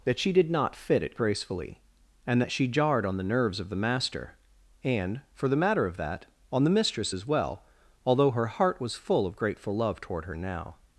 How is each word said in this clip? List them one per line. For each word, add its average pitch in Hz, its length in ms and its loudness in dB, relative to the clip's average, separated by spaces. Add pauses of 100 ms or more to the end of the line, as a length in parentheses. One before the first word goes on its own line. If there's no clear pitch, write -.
That 123 160 0
she 202 120 0
did 175 180 4
not 156 260 0
fit 123 280 0
it - 120 -8
gracefully, 101 680 -4 (440)
and 123 160 2
that 120 120 2
she 135 160 0
jarred 131 380 2
on 95 120 -2
the 95 60 -4
nerves 104 360 0
of 92 100 -8
the 98 60 -6
master, 113 640 -4 (460)
and, 113 380 -2 (120)
for - 140 -4
the 131 80 4
matter 175 300 2
of 90 120 -6
that, 82 280 -6 (260)
on 131 120 4
the 156 60 6
mistress 185 460 0
as 95 140 -8
well, 123 360 -2 (420)
although 127 260 6
her 113 160 0
heart 185 340 0
was 120 140 -6
full 143 300 0
of 90 100 -4
grateful 104 400 -2
love 107 260 -2
toward 82 240 -6
her 85 100 -8
now. 87 420 -8 (220)